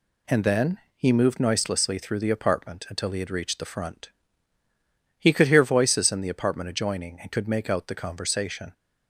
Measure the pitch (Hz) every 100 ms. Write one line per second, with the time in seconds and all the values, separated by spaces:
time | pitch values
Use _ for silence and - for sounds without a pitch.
0 | _ _ - 120 101 101 143 185 _ _
1 | 135 120 127 - 120 110 - 95 - 95
2 | - 104 107 110 - 90 - 85 - 101
3 | 101 95 92 92 85 - - - 85 -
4 | - _ _ _ _ _ _ _ _ _
5 | _ _ 170 151 147 151 131 127 127 -
6 | 92 98 95 - 104 85 90 90 104 95
7 | 87 85 98 - 104 110 107 92 - 95
8 | 90 85 90 104 101 - 85 _ _ _